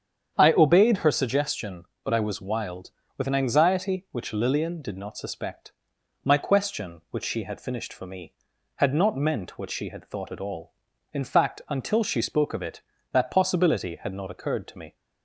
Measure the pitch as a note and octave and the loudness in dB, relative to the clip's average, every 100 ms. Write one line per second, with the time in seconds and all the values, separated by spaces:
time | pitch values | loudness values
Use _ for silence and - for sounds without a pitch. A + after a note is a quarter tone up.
0 | _ _ _ - D3+ E3+ D3 F3 A3+ G#3 | _ _ _ 4 6 8 6 8 6 4
1 | D#3 - B2 C3 C#3+ - G#2 F2+ - _ | 2 2 0 0 -2 -4 -6 -10 -16 _
2 | - A2+ G#2+ G2 F#2+ A2 G2 F2+ F2+ _ | -2 0 0 -4 -4 -2 -2 -8 -12 _
3 | _ - C3 C3+ C3 C3 E3+ F#3 F#3+ F#3 | _ -6 -2 0 2 4 4 2 -2 -6
4 | _ B2 - G#2+ A#2+ D3 E3 E3+ B2 F#2+ | _ -8 -4 -2 0 0 -2 -6 -8 -8
5 | G2+ - - - G2+ - - _ _ _ | -8 -8 -10 -6 -8 -8 -20 _ _ _
6 | _ _ C#3 D3 - G3 G3 - F#2 E2+ | _ _ 2 2 4 2 2 -8 -10 -12
7 | _ A2+ - A#2+ G2 G2+ - B2 - - | _ -6 -4 -4 -4 -6 -6 -6 -8 -10
8 | F#2 F#2+ E2+ _ _ _ _ - C#3 C#3+ | -10 -10 -12 _ _ _ _ -2 0 2
9 | G#3 C3+ D3+ C#3 F2+ - G2 - G2 F#2+ | 0 0 -2 -2 -6 -10 -8 -6 -8 -8
10 | - G2+ F#2+ F2+ G2+ F2 E2+ _ _ _ | -10 -8 -8 -8 -6 -8 -12 _ _ _
11 | _ C#3+ C3+ F3 C#3+ - - C3+ - A3 | _ -6 2 2 2 -4 -6 -6 0 0
12 | G#3+ B2 - D3+ D3 G2 - - _ _ | 0 -2 0 0 0 -2 -6 -10 _ _
13 | _ C3 - F#3+ F3+ F3 E3+ A2 F2+ E2 | _ 0 2 2 2 2 2 2 -2 -6
14 | G#2 F#2+ F#2+ F#2 D3 A#2+ - - D#2 _ | -6 -6 -8 -8 -4 -4 -6 -14 -16 _
15 | _ _ | _ _